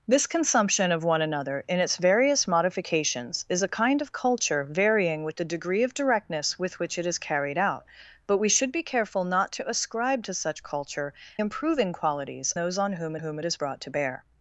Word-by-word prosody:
This 270 +4 +5
consumption 220 - +3
of 165 -1 0
one 165 -1 +3
another 140 -3 -3
in 180 - 0
its 180 -1 +2
various 235 +11 +5
modifications 170 -7 0
is 180 - +1
a 195 - -2
kind 255 +6 +3
of 295 - -6
culture 245 - +1
varying 175 0 +2
with 155 0 -6
the 175 - -4
degree 175 +6 -1
of 255 0 -1
directness 210 - 0
with 185 0 -5
which 170 0 -4
it 175 - -3
is 175 -1 -1
carried 145 -2 -2
out, 190 +2 0 0.4
but 200 -1 +2
we 210 0 +2
should 255 +6 +5
be 335 - -1
careful 220 - -1
not 185 +2 +1
to - - -6
ascribe 235 +2 -1
to 190 - -7
such 160 -4 -4
culture 145 0 -6 0.2
improving 215 - -1
qualities 145 -5 -2
those 175 +2 -2
on 200 0 0
whom 160 -3 -6
whom 155 -1 -7
it 155 - -6
is 170 -1 0
brought 140 -3 -6
to 135 - -10
bear. 145 -3 -3
180 Hz, 200 wpm, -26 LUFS, 155-215 Hz, 0.4 s, This